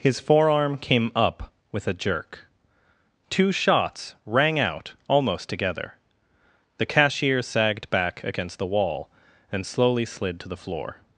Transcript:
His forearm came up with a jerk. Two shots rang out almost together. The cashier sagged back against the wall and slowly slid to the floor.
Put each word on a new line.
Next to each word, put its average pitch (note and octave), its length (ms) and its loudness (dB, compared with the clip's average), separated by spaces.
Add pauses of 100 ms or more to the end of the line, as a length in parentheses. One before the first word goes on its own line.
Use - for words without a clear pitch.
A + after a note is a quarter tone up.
His C3 180 2
forearm D3+ 600 4
came A#2 360 2
up G#2 380 0 (180)
with - 160 -4
a F#2+ 60 -2
jerk. - 540 -6 (800)
Two F#3+ 220 2
shots - 640 0 (100)
rang D3 320 2
out F2 360 -4 (140)
almost C3+ 400 0
together. F#2 460 -6 (880)
The A2 80 0
cashier C#3 560 2
sagged A2 480 -2
back F2+ 320 -2
against F#2 380 -6
the F#2+ 140 -4
wall E2+ 360 -2 (420)
and F#2+ 160 -4
slowly B2 380 0
slid F2+ 340 -6
to F#2 100 -14
the F2+ 140 -8
floor. D#2+ 360 -8 (180)